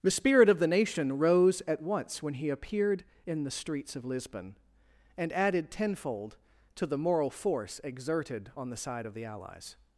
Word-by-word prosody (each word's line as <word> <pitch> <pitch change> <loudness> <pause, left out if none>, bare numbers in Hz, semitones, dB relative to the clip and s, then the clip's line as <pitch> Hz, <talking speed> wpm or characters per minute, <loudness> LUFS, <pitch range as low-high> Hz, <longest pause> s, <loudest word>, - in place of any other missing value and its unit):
The 190 - +5
spirit 245 +2 +8
of 205 - +6
the 170 - +4
nation 170 -7 +1
rose 180 +3 +6
at 155 -1 -1
once 195 -1 -4
when 150 -2 -4
he 150 +3 -4
appeared 200 +7 -1 0.2
in 160 -3 -3
the 135 - -5
streets 145 -1 -6
of 130 - -10
Lisbon, 125 -7 -8 0.6
and 165 -2 -3
added 180 -4 +1
tenfold 165 - -5 0.4
to - - -2
the 145 - -2
moral 155 -3 +1
force 205 - -4
exerted 130 -4 -5
on 130 -3 -8
the 120 - -9
side 120 0 -7
of 110 - -11
the 115 - -9
Allies. 105 -4 -13
155 Hz, 180 wpm, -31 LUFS, 130-185 Hz, 0.6 s, spirit